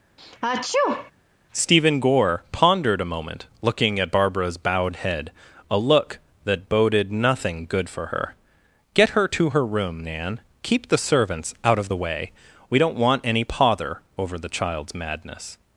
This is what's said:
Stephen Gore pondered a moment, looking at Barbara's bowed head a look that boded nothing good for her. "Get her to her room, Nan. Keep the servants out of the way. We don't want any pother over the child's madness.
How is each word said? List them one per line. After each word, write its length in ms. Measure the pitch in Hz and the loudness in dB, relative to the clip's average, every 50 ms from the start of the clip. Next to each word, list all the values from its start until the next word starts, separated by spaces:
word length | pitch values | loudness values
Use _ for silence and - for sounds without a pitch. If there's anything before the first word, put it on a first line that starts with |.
| _ _ _ _ - - - - - 233 254 247 247 - - 539 571 381 - - - - _ _ _ _ _ _ _ _ | _ _ _ _ -20 -20 -12 -6 -4 -4 -2 -4 -4 -2 0 2 2 2 -2 -4 -8 -16 _ _ _ _ _ _ _ _
Stephen 460 | - - - - 175 165 151 156 151 139 | -6 -6 2 4 4 6 6 4 2 2
Gore 460 | 123 127 135 135 107 90 85 - - _ | 2 2 4 4 4 2 0 -2 -6 _
pondered 500 | - - 165 175 190 190 156 117 101 92 | 0 2 4 4 4 2 2 0 0 0
a 100 | 92 85 | -2 -4
moment, 360 | 82 82 78 78 80 - - _ _ _ | -6 -6 -6 -8 -12 -12 -14 _ _ _
looking 380 | - 117 113 - 120 107 104 98 | -2 -2 0 2 0 2 2 0
at 140 | 92 85 | 0 2
Barbara's 440 | - 98 98 98 92 98 90 90 85 | 2 2 2 2 2 -2 -2 -2 -4
bowed 400 | 87 _ 92 90 92 92 90 87 | -4 _ -2 0 0 0 -2 -4
head 360 | - - 95 87 78 76 80 _ - - - - - _ _ | -4 -4 -4 -4 -4 -6 -12 _ -20 -20 -20 -20 -20 _ _
a 60 | 107 101 | -2 0
look 420 | 113 135 151 143 - - - - _ _ _ _ _ | 2 4 2 2 2 -2 -14 -18 _ _ _ _ _
that 240 | 104 98 95 95 _ | -4 -4 -4 -2 _
boded 440 | 107 107 110 110 107 104 101 95 | 2 2 4 4 4 2 0 0
nothing 540 | 104 107 117 127 135 - - 98 85 82 82 | -2 0 0 0 0 0 -4 -6 -6 -6 -6
good 240 | - - 95 90 - | -4 -2 -2 -2 -4
for 160 | - 87 85 | -8 -10 -8
her. 300 | - - 50 - - - _ _ _ _ _ _ _ _ _ _ _ _ | -6 -6 -6 -6 -6 -10 _ _ _ _ _ _ _ _ _ _ _ _
"Get 160 | - 208 214 | 4 4 4
her 160 | - 220 196 180 | 4 0 0 0
to 220 | - - 170 151 | 0 0 0 2
her 160 | 135 151 131 | 2 0 0
room, 380 | 110 107 104 98 90 82 80 80 | 2 0 0 0 -2 -4 -6 -8
Nan. 360 | 82 80 80 82 90 107 - _ _ _ _ | -8 -8 -6 -6 -6 -6 -8 _ _ _ _
Keep 260 | - - 233 247 - - | -2 -2 -2 -2 2 0
the 100 | - - | 0 0
servants 560 | - - 156 135 113 92 87 80 78 - - _ - | 2 2 2 2 2 0 -2 -6 -6 -10 -12 _ 2
out 140 | 120 117 104 | 2 2 2
of 120 | 101 | 0
the 80 | 98 98 | -4 -4
way. 360 | 90 90 82 80 78 85 - _ _ - - - - - _ | -4 -2 -4 -4 -6 -8 -10 _ _ -20 -20 -20 -20 -6 _
We 80 | 120 | 2
don't 180 | 131 160 165 - | 2 2 2 2
want 260 | 120 117 123 135 131 - | 2 2 2 2 2 0
any 180 | 120 113 113 117 | 0 0 0 -2
pother 560 | - - - 135 120 107 - 82 71 82 - _ _ _ | -2 2 4 4 4 4 2 -4 -8 -8 -10 _ _ _
over 200 | - 98 87 90 | -6 -6 -6 -6
the 120 | 82 82 82 | -10 -10 -8
child's 440 | - - 95 87 82 76 76 78 - | -6 -4 -4 -4 -4 -6 -10 -10 -10
madness. 640 | 87 82 78 78 78 - 76 - - - - - _ _ _ _ | -8 -8 -8 -8 -8 -10 -16 -16 -16 -16 -18 -18 _ _ _ _